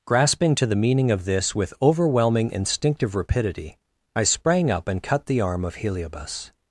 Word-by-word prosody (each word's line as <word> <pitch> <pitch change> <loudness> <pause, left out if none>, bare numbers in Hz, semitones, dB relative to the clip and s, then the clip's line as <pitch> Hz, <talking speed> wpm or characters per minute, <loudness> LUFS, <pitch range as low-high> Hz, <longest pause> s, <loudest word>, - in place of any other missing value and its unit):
Grasping 145 +5 +3
to 130 - +2
the 110 -4 -1
meaning 125 +4 +2
of 95 -4 -1
this, 95 0 0
with 100 -3 -3
overwhelming 125 -7 +3
instinctive 130 +5 -1
rapidity, 100 0 -3 0.4
I - - +1
sprang 165 -2 +3
up - - -4
and 95 -2 -3
cut 140 +5 -2
the 135 -2 0
arm 90 -4 -2
of 85 -1 -6
Heliobas. 85 -8 -7
115 Hz, 170 wpm, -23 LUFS, 95-135 Hz, 0.4 s, Grasping